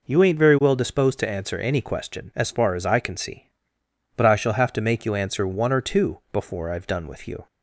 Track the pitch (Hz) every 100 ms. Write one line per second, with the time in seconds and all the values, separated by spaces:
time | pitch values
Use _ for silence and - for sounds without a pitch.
0 | - 143 190 156 156 143 139 131 120 -
1 | 135 - 107 101 98 90 104 143 - 78
2 | - - - - 113 - 110 90 92 117
3 | - 87 - - _ _ _ _ _ _
4 | _ - 113 107 117 107 123 - 110 117
5 | 117 101 98 - 95 95 120 131 - 196
6 | 170 - _ 104 - 90 82 87 - 90
7 | 78 - - - - _